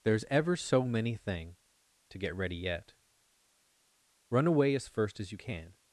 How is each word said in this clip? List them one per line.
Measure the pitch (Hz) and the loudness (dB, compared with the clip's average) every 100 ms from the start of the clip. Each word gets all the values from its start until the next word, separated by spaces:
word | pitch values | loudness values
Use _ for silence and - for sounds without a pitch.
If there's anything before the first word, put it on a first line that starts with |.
There's | 113 110 | 2 0
ever | - 139 165 | 2 0 2
so | 175 - 131 | -2 2 2
many | 127 113 117 | 2 0 -2
thing | 110 - 87 85 90 _ _ _ _ _ | -4 -6 -6 -8 -16 _ _ _ _ _
to | 95 | -6
get | 95 | -6
ready | 92 92 | -4 -4
yet. | 87 90 85 - _ _ _ _ _ _ _ _ _ _ _ _ _ _ | -4 -4 -6 -8 _ _ _ _ _ _ _ _ _ _ _ _ _ _
Run | 120 160 | 2 4
away | 151 139 | 4 4
as | 139 - | 2 -2
first | - 107 - | -2 -2 -2
as | 95 | -10
you | |
can." | 101 - 87 82 - _ | -10 -10 -10 -12 -20 _